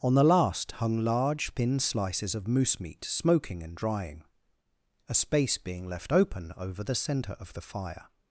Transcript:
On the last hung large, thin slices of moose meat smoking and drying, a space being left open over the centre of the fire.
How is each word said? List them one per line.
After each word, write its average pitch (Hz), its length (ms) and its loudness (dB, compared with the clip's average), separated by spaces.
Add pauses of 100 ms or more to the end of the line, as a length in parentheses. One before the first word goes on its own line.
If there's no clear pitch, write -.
On 127 120 4
the 139 80 8
last 156 500 4
hung 113 280 0
large, 127 520 0
thin 127 260 0
slices 98 540 -2
of 101 140 -6
moose 123 320 2
meat 85 260 -10
smoking 156 560 2
and 82 140 -10
drying, 95 500 -4 (840)
a 120 60 -4
space - 460 2
being 92 260 -8
left 90 260 -6
open 143 460 2
over 92 260 -6
the 120 120 -2
centre - 420 -4
of - 160 -12
the - 80 -8
fire. - 500 -10 (200)